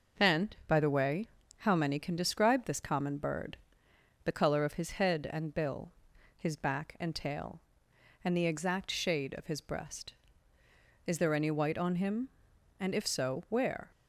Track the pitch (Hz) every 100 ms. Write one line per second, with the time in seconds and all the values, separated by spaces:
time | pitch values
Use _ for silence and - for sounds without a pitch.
0 | _ - 202 156 208 - - 156 147 139
1 | 135 156 233 - _ - 220 175 143 143
2 | - 170 180 - 214 262 - 147 - 143
3 | 143 143 139 139 - - _ _ _ _
4 | _ _ - - 160 147 147 - 165 -
5 | 190 160 143 160 160 165 147 131 - _
6 | - - - _ 170 151 147 139 156 -
7 | 170 156 147 147 - - _ _ _ _
8 | - _ 185 175 170 151 180 185 - -
9 | - 156 135 - - 151 - 147 147 -
10 | - - - _ _ _ _ _ _ _
11 | - 165 165 151 151 151 151 - 175 175
12 | 196 220 262 _ - - _ _ 190 208
13 | - - 131 135 - 233 233 - - _